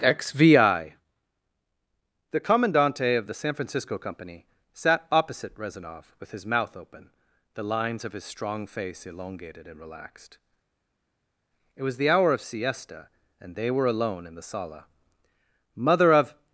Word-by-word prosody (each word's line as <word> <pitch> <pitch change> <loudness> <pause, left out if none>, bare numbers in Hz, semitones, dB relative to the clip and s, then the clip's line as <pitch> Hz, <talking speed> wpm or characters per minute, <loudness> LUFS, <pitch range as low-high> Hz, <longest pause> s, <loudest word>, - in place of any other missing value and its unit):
X - - +2
V 155 +1 +8
I 80 - +3 1.4
The 155 - -1
Commandante 145 - +2
of 115 -4 -2
the 110 - -9
San 150 0 -4
Francisco 140 -4 -6
Company 85 -2 -13 0.3
sat 165 0 +1
opposite 160 +1 0
Rezanov 90 -7 -13
with - - -17
his 110 -4 -12
mouth 115 +1 -2
open, - - -20 0.4
the - - -10
lines 110 +2 -4
of 110 -4 -9
his 100 -3 -11
strong 105 -1 -8
face 95 -3 -10
elongated 90 -2 -14
and 80 - -19
relaxed. 80 0 -18 1.4
It 135 - -12
was 135 -2 -4
the 145 +2 +1
hour 175 -3 +5
of 130 - -3
siesta, 120 +2 -8 0.3
and 90 -1 -18
they 115 +3 -4
were 130 +1 0
alone 110 -7 -2
in 85 - -18
the 85 - -17
sala. - - -11 0.9
"Mother 165 - +5
of 150 -1 +5
115 Hz, 150 wpm, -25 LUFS, 95-145 Hz, 1.4 s, V